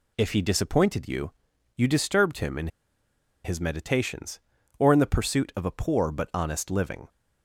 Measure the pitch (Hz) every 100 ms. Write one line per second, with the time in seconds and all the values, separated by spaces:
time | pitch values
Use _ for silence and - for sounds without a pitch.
0 | _ - 107 107 92 95 101 143 196 107
1 | 76 64 78 _ _ _ _ - 127 151
2 | - 202 196 - 71 67 82 _ _ _
3 | _ _ _ _ - 85 82 78 - 131
4 | - - - - _ _ _ _ 139 147
5 | 131 - - 139 - - 87 - - 139
6 | 80 76 85 87 80 78 - 95 90 -
7 | - _ _ _